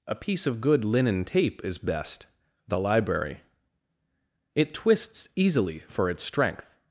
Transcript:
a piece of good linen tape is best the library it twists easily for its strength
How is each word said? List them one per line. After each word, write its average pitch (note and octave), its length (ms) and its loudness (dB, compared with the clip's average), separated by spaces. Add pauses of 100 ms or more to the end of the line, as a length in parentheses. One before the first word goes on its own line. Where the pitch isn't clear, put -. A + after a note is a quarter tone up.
a A2 80 -4
piece - 320 -4
of A2+ 140 -2
good C3+ 220 4
linen G#2+ 420 2
tape F3+ 380 0
is F#2 140 -4
best - 500 -6 (400)
the F2+ 120 -2
library F#2 640 0 (1120)
it D3+ 200 0
twists - 600 0
easily B2+ 440 2
for F#2 300 -2
its F2 140 -4
strength - 520 -2 (160)